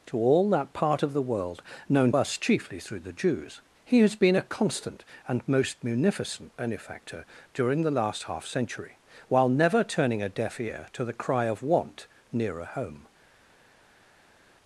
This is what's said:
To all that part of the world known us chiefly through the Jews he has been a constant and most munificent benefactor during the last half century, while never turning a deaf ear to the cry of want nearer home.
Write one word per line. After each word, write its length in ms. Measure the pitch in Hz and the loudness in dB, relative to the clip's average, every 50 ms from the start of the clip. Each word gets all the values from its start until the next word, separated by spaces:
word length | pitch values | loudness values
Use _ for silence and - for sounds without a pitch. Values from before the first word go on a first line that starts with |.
| _ | _
To 100 | - - | -4 -2
all 320 | 113 113 123 147 175 196 208 | 2 4 4 4 4 4 4
that 240 | 190 151 135 - _ | 2 0 0 -4 _
part 300 | - 160 151 151 135 - | -2 0 0 2 0 0
of 100 | 147 139 | -2 0
the 80 | 147 | -2
world 400 | 131 127 117 101 90 87 87 - - - - - - | -2 0 -2 -2 -2 -4 -8 -12 -16 -18 -20 -20 -2
known 240 | - 139 143 131 123 | 2 4 4 6 6
us 260 | 117 139 113 - - - | 4 4 2 0 -4 -4
chiefly 420 | - - 220 143 - - 101 87 | 2 2 2 2 0 -8 -12 -12
through 200 | - - 110 92 | -10 -10 -12 -10
the 120 | 82 92 | -10 -12
Jews 500 | 87 - - 185 135 80 73 - - - _ _ _ _ _ | -8 -2 0 0 0 0 -6 -12 -18 -20 _ _ _ _ _
he 140 | - 247 247 | 2 6 6
has 160 | 214 202 208 | 6 6 6
been 180 | - 196 185 185 | 4 4 4 4
a 80 | 190 | 2
constant 640 | - _ - - 220 160 - - - - 78 - - - - - - - | 0 _ -2 0 0 0 0 -2 -8 -10 -10 -12 -20 -20 -20 -16 -6 -4
and 180 | 127 120 - | -4 -2 0
most 380 | - 135 135 127 - - _ - | 2 2 2 2 0 -4 _ -6
munificent 720 | 120 117 120 151 202 202 - 110 - - - - - _ | -2 0 2 2 2 0 0 -8 -8 -8 -12 -14 -16 _
benefactor 720 | - 123 117 107 - - - - - _ - - 80 80 - - - - _ | -8 -6 -6 -6 -8 -10 -14 -16 -16 _ -14 -14 -14 -16 -18 -20 -20 -20 _
during 300 | _ - 123 120 139 156 | _ -2 0 0 2 0
the 80 | 165 156 | 0 0
last 340 | 143 127 110 104 104 - - | 0 0 0 0 -2 -6 -8
half 220 | - 87 80 - | -8 -8 -8 -8
century, 520 | - - 87 80 - - - 80 - - _ _ _ - - - _ | -6 -4 -4 -4 -4 -6 -12 -12 -14 -18 _ _ _ -20 -20 -4 _
while 220 | 127 127 131 127 | 4 4 6 4
never 340 | 127 139 160 170 190 233 214 | 4 4 4 4 4 2 0
turning 380 | - - - 147 123 113 104 | 2 0 0 2 2 0 -2
a 80 | 104 98 | -4 -4
deaf 280 | - - 117 - - - | -4 -4 -4 -4 -4 -8
ear 300 | 120 - - - - - - | -8 -8 -8 -10 -14 -14 -8
to 100 | - 127 | -6 -6
the 80 | 113 | -6
cry 320 | - - - - 135 123 117 | -6 -6 -4 -2 0 0 0
of 180 | 113 110 - | 0 -2 -4
want 460 | 127 139 170 143 - - - - - _ _ - _ _ | 0 0 0 0 0 -2 -14 -20 -20 _ _ -20 _ _
nearer 320 | - 117 113 101 82 85 85 | -4 -2 -2 -2 -4 -8 -10
home. 440 | - - 139 123 85 76 73 76 - _ _ _ _ _ _ _ _ _ _ _ _ _ _ _ _ _ _ _ _ _ _ _ _ _ _ _ _ _ _ _ | -10 -8 -8 -8 -8 -10 -16 -20 -20 _ _ _ _ _ _ _ _ _ _ _ _ _ _ _ _ _ _ _ _ _ _ _ _ _ _ _ _ _ _ _